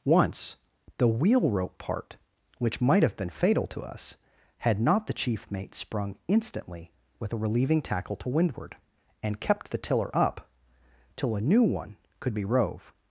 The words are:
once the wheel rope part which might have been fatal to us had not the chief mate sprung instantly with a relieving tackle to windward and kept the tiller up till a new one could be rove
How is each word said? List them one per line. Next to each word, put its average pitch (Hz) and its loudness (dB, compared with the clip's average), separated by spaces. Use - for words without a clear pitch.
once 143 2
the 123 4
wheel 160 2
rope 92 -2
part - -8
which 120 0
might 151 6
have 120 2
been 90 -4
fatal 170 0
to - -8
us - -8
had 107 2
not 175 2
the 123 -4
chief - -4
mate 95 -8
sprung 101 -4
instantly 92 -2
with 113 -4
a 117 -4
relieving 120 2
tackle 98 -4
to - -8
windward 151 -2
and 107 -2
kept - -2
the 226 -2
tiller 120 -2
up 147 0
till 113 -2
a 104 -2
new 175 4
one 98 0
could 117 -2
be 101 -2
rove 101 0